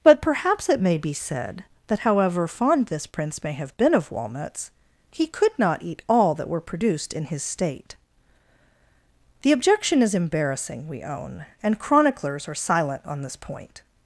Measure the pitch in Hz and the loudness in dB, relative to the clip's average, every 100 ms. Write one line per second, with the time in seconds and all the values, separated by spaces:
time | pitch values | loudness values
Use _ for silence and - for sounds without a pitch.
0 | 320 302 320 285 370 415 - 311 185 165 | 8 8 4 0 0 0 0 2 2 0
1 | 156 143 - 135 120 - - _ - 214 | -2 -6 -6 -6 -6 -10 -18 _ -4 0
2 | 226 202 190 175 170 - 254 320 233 156 | 2 4 2 0 -4 0 2 2 0 -4
3 | - - 151 - 151 139 139 - 262 202 | -6 -6 -6 -6 -8 -8 -10 2 4 4
4 | 147 101 113 127 151 - - _ _ _ | 0 -8 -8 -8 -10 -12 -14 _ _ _
5 | _ - 320 - 440 - 190 156 170 160 | _ -6 -4 0 0 2 0 0 -6 -12
6 | - 233 190 151 - 165 - 165 226 151 | 0 4 4 2 -4 -6 -6 -2 -2 -2
7 | - - 156 147 - - 175 131 - - | -4 -8 -6 -8 -8 -4 -4 -4 -16 -20
8 | _ _ _ _ _ _ _ _ _ _ | _ _ _ _ _ _ _ _ _ _
9 | _ _ _ _ 269 294 359 427 - 302 | _ _ _ _ 2 4 4 2 4 2
10 | 226 190 170 156 147 135 - - 151 131 | 4 2 0 0 -2 -2 -8 -10 -10 -12
11 | 73 143 - 175 151 _ 208 220 - 294 | -10 -10 -10 -14 -16 _ -2 -2 4 4
12 | 294 269 143 143 - 151 - 170 147 135 | 4 0 -6 -6 -8 -8 0 0 0 -4
13 | - 143 131 - - - - - _ _ | -8 -8 -8 -12 -12 -12 -14 -20 _ _